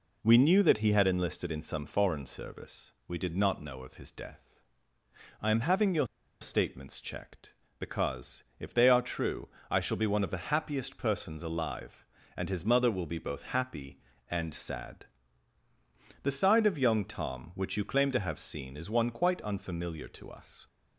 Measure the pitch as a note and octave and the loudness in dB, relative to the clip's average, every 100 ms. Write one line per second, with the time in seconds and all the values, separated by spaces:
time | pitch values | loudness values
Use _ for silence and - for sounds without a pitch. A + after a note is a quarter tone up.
0 | _ _ A2 A#2 C#3+ F#3+ F3 A2+ G#2+ G#2 | _ _ 6 8 8 6 6 4 4 6
1 | F#2+ F2+ F2+ - E2+ D#2 - D#2+ D2 - | 4 4 0 -2 -4 -4 -4 -6 -2 2
2 | G2 D#2 C2 - A1 G1+ - - - _ | 2 0 -6 -10 -10 -12 -14 -16 -18 _
3 | - F2 F2 F2 G2+ E2+ D2 C2 C2 - | -8 -4 -2 2 0 0 -8 -10 -12 -12
4 | - - - - _ _ _ _ _ _ | -12 -10 -12 -12 _ _ _ _ _ _
5 | _ - - - G#2+ A2+ C3+ F#3+ G#3 E3+ | _ -20 -20 -4 0 2 2 2 2 2
6 | B2+ _ _ _ - A2 F2+ C2+ C2+ - | -2 _ _ _ -2 0 0 -4 -12 -12
7 | - - - - - _ _ _ F#2 - | -10 -10 -12 -20 -20 _ _ _ -8 -2
8 | E2+ B1+ A#1+ - _ _ - - B2 B2 | -2 -2 -10 -14 _ _ -2 4 6 6
9 | B2 - A#2 B1+ - - - F#2+ - G2+ | 2 -2 -2 -2 -10 -18 -2 -2 0 0
10 | G#2+ G#2 F#2+ F2+ - D3+ - C#3+ B2+ - | 2 2 0 -4 -2 -4 -2 -6 -6 -4
11 | A#2 G2+ - D#2 D#2+ E2 D#2 A#1+ A#1+ - | -2 -2 -4 -6 -4 -2 -4 -6 -12 -18
12 | _ _ _ - F2 F#2 F#2 B2 A#2+ F#2+ | _ _ _ -6 -4 -2 2 4 4 0
13 | D#2+ E2 D#2 C#2+ - B2+ B2+ D#2 C2+ - | -4 -4 -6 -8 -4 -4 -4 -8 -10 -16
14 | _ _ _ E2+ E2 - - B1+ A1+ A#1+ | _ _ _ -4 -4 -6 -8 -8 -8 -16
15 | - _ _ _ _ _ _ _ _ _ | -20 _ _ _ _ _ _ _ _ _
16 | - - C#3 - F#3+ A3+ G#3+ E3 B2 A2 | -20 -6 -2 2 4 4 4 2 2 2
17 | F#2 - D2 B1+ D#2+ F#2 F#2 G#2 G2+ C#3 | 0 -4 -4 -4 -10 -4 -2 -2 0 0
18 | C#3 B2 F#2 D2+ - D#2 C2 C#2 F2+ A2+ | 2 0 -2 -2 -2 -4 -8 -8 0 0
19 | A#2 A#2 F3+ F3+ - G2 - E2+ F2 E2 | 0 0 0 0 -4 -4 -4 -4 -4 -6
20 | A#1+ - G1+ G1+ - - - _ _ | -10 -12 -14 -14 -14 -16 -18 _ _